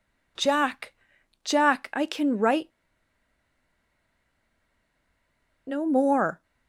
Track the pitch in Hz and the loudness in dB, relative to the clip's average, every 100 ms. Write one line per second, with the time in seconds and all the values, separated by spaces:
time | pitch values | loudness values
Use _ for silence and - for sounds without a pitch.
0 | _ _ _ - 277 294 277 - - _ | _ _ _ -4 0 0 -2 -4 -20 _
1 | _ _ _ _ - 294 294 262 - - | _ _ _ _ -2 2 2 0 -6 -6
2 | 311 - 285 220 226 294 - _ _ _ | -6 -2 0 2 2 0 -4 _ _ _
3 | _ _ _ _ _ _ _ _ _ _ | _ _ _ _ _ _ _ _ _ _
4 | _ _ _ _ _ _ _ _ _ _ | _ _ _ _ _ _ _ _ _ _
5 | _ _ _ _ _ _ - 277 320 262 | _ _ _ _ _ _ -10 -6 0 2
6 | 277 277 175 170 _ _ | 2 2 0 -4 _ _